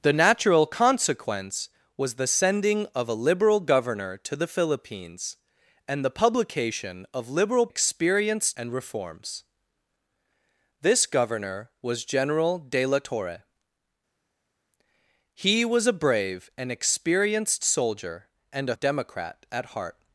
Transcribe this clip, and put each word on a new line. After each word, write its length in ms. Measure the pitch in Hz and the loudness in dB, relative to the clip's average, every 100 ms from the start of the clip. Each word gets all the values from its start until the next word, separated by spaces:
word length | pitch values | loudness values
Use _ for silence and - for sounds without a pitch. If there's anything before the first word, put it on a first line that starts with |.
The 100 | 147 | 2
natural 520 | 151 180 233 220 165 | 4 4 4 4 4
consequence 1040 | 156 - 247 262 - 123 - 101 95 - - _ _ | 4 4 4 4 0 -2 -4 -6 -6 -10 -10 _ _
was 200 | - 135 | -4 -4
the 100 | 120 | -2
sending 640 | 131 - 190 208 208 208 208 | -2 2 2 2 2 0 -2
of 120 | 127 120 | -4 -2
a 60 | |
liberal 460 | 110 127 180 214 208 | 0 2 4 4 4
governor 580 | 156 131 123 104 95 95 | 4 2 2 -6 -6 -8
to 180 | - | -8
the 120 | 143 165 | -4 -2
Philippines 920 | - 165 139 - 101 87 87 - - _ _ _ _ - | 0 0 0 -4 -14 -12 -10 -12 -12 _ _ _ _ -6
and 160 | 143 | -2
the 60 | 135 | -2
publication 960 | - 226 240 214 151 117 - 98 90 95 | 4 4 4 -2 -2 -2 -4 -8 -10 -10
of 160 | 131 117 | -10 -4
liberal 380 | 147 208 247 240 | 0 2 2 2
experienced 920 | - - - 165 196 208 214 - - | 0 -2 0 2 2 0 0 -2 -4
and 160 | 120 | -6
reforms. 680 | 127 - 110 87 80 - - _ _ _ _ _ _ _ _ _ _ _ _ _ _ | -6 -6 -8 -8 -12 -14 -14 _ _ _ _ _ _ _ _ _ _ _ _ _ _
This 240 | 160 240 - | 2 4 2
governor 640 | 135 117 113 101 95 117 _ | 2 0 -2 -4 -8 -12 _
was 220 | 120 120 | -6 -4
General 540 | - 131 139 156 165 180 | -2 0 0 0 0 -2
de 280 | 139 131 135 | -2 -2 2
la 140 | 139 | 0
Torre. 440 | - 117 90 85 _ _ _ _ _ _ _ _ _ _ _ _ _ _ _ _ _ _ _ | -2 -6 -6 -10 _ _ _ _ _ _ _ _ _ _ _ _ _ _ _ _ _ _ _
He 320 | - 196 220 233 | -2 2 2 2
was 200 | 240 226 | 2 2
a 120 | 185 | 2
brave 520 | 151 113 95 92 - - | 2 2 0 -6 -12 -10
and 160 | 127 | -8
experienced 920 | 120 - - 160 180 208 214 214 - | -4 -2 -2 0 2 2 0 -2 -4
soldier 640 | - - 120 101 90 85 _ _ _ | -2 0 0 -2 -8 -12 _ _ _
and 200 | 139 135 | -6 -4
a 60 | |
democrat 760 | 117 139 143 117 - 85 - _ | -2 -2 -2 -6 -8 -10 -12 _
at 140 | 120 - | -10 -8
heart. 320 | 110 87 - _ | -10 -10 -12 _